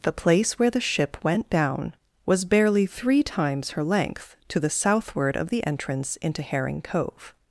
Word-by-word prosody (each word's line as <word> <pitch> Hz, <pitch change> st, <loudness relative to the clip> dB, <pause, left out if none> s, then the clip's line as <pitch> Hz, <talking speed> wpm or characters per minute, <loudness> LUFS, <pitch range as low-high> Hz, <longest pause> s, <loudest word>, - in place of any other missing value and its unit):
The -, -, +1 dB
place 185 Hz, +5 st, +3 dB
where 240 Hz, 0 st, +4 dB
the 255 Hz, -, -1 dB
ship 145 Hz, -11 st, -1 dB
went 170 Hz, +8 st, 0 dB
down 155 Hz, -3 st, 0 dB, 0.3 s
was 185 Hz, +1 st, +2 dB
barely 210 Hz, 0 st, +4 dB
three 260 Hz, +8 st, +2 dB
times 140 Hz, -, -2 dB
her 155 Hz, -, -3 dB
length 190 Hz, +4 st, -2 dB
to -, -, -1 dB
the 150 Hz, -2 st, 0 dB
southward 200 Hz, -8 st, +1 dB
of -, -, -3 dB
the 235 Hz, +2 st, -1 dB
entrance 140 Hz, -2 st, -4 dB
into 155 Hz, -1 st, -3 dB
Herring 70 Hz, -, -3 dB
Cove. -, -, -5 dB
170 Hz, 175 wpm, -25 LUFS, 145-210 Hz, 0.3 s, where